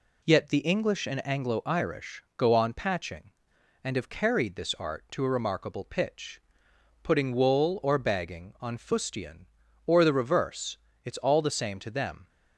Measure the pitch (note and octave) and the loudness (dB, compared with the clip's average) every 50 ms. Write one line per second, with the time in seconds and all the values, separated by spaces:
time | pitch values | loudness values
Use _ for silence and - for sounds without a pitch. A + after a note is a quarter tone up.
0 | _ _ _ _ _ D#3+ D#3 D3 - - C#3+ C#3+ - D#3+ F#3 G#3+ A3 G#3+ G3+ - | _ _ _ _ _ 6 6 6 6 2 0 0 2 2 0 2 0 0 -2 -2
1 | - - C3+ C3+ - C#3 C#3 C#3 C3 B2 A2+ G#2+ - C#3 D#3+ F3 B2 F2 D#2 - | -4 -4 -4 -4 -4 -4 -4 -2 -2 0 -2 -2 -2 -2 -2 -2 -2 -4 -6 -10
2 | - - - - _ _ _ - C3 A#2 A2+ A2+ A2+ A#2 A#2 - - G3 F#3 E3 | -12 -14 -16 -18 _ _ _ 2 4 4 6 6 4 2 -2 -4 -4 -4 -4 -4
3 | - - F#2+ D2+ - - _ _ _ _ _ _ _ _ _ _ - C3 C3 B2+ | -6 -10 -12 -14 -16 -20 _ _ _ _ _ _ _ _ _ _ -6 -2 -2 -2
4 | A#2+ _ - - - A3+ B3 G3+ B2+ G2+ F2 - F2+ - - - F#2+ D#2 D#2 D#2 | -2 _ -4 0 2 2 4 2 0 0 -2 -6 -6 -6 -6 -4 -4 -6 -6 -6
5 | _ _ - - C3+ C3 C3 B2 A2+ G#2 F#2+ F2+ - G#2+ - G2+ F#2+ _ - - | _ _ -4 -2 0 0 0 0 0 -2 -2 -2 -6 -8 -8 -8 -10 _ -2 -2
6 | D3+ - _ - - - - - _ _ _ _ _ _ _ _ _ _ _ _ | -2 -2 _ -14 -16 -16 -16 -20 _ _ _ _ _ _ _ _ _ _ _ _
7 | _ - E3 D3 C#3 C3 A#2+ B2 C3 C3 C3+ C#3 D3+ E3+ F#3 G3+ - C#3 C#3+ C#3+ | _ 0 2 2 2 0 2 4 4 4 4 4 2 0 0 -2 0 0 0 2
8 | A#2+ A#2 G2+ F#2 F2 F2+ F2+ E2 F2 G2 - _ B2 A#2+ A#2 A2+ - - A#3 A3+ | 2 0 0 0 -2 -6 -10 -14 -14 -18 -14 _ -8 -8 -8 -8 -4 -2 -2 -2
9 | - - - C#3 - - - - - _ _ _ _ _ _ _ _ - E3 F3 | -2 -6 -8 -8 -10 -10 -14 -20 -20 _ _ _ _ _ _ _ _ 4 6 6
10 | E3+ D#3+ C#3 C3+ A#2+ B2 E3 E3 F#2 D2 - - - - - _ _ _ _ _ | 6 6 4 2 0 2 2 0 0 0 -6 -10 -10 -10 -12 _ _ _ _ _
11 | _ - - - - C3 D3 D#3+ D3+ D3 - - B2 G#2+ G2 F#2 - A2+ G#2+ C#3 | _ -12 -10 -2 2 2 2 4 2 0 -2 -2 -6 -6 -8 -10 -12 -8 -6 -6
12 | B2+ F2+ D#2 D#2 F2 _ _ _ _ _ _ | -6 -6 -8 -14 -20 _ _ _ _ _ _